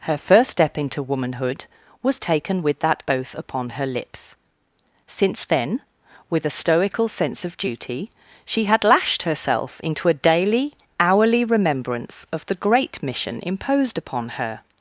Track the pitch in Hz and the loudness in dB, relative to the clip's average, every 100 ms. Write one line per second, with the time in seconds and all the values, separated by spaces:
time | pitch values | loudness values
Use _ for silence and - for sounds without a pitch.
0 | - 147 - 196 254 - 156 - 143 - | -2 -4 6 6 6 2 2 2 -4 -4
1 | 131 135 127 123 127 131 - _ _ _ | -4 -4 -4 -4 -4 -6 -12 _ _ _
2 | 254 269 - 160 - 185 151 143 160 151 | -2 -2 0 0 0 0 0 0 0 0
3 | - 131 131 120 - 131 123 127 139 123 | 0 -2 -2 -12 -8 -6 -6 -4 -4 -4
4 | - - - - _ _ _ _ _ _ | -8 -10 -12 -14 _ _ _ _ _ _
5 | _ - 190 - - 147 120 240 _ _ | _ -2 0 0 -2 -2 0 -6 _ _
6 | _ - _ 165 151 - - 165 190 - | _ -20 _ -2 -2 -2 2 2 2 -2
7 | 226 - 151 - 175 - 139 117 - 123 | -4 -2 -4 -4 -8 -6 -6 -6 -6 -6
8 | 208 _ _ - - - 208 220 214 294 | -8 _ _ -20 -4 -2 2 4 6 4
9 | - - 170 151 - 117 127 - 165 156 | 2 -2 -2 -2 0 0 -2 -6 -6 0
10 | 175 156 165 165 196 233 285 _ _ - | 0 4 4 4 2 0 -2 _ _ 0
11 | 175 196 220 233 233 226 180 135 123 120 | 4 6 4 4 2 4 4 0 -2 -4
12 | 117 - - 160 - - 202 240 - - | -6 -10 -6 -8 -4 -2 2 2 0 -4
13 | 139 123 - 120 - 190 - 277 262 - | -6 -4 -6 -6 -6 -6 0 0 2 -2
14 | - 127 117 - 117 110 _ _ | -4 -6 -6 -4 -6 -6 _ _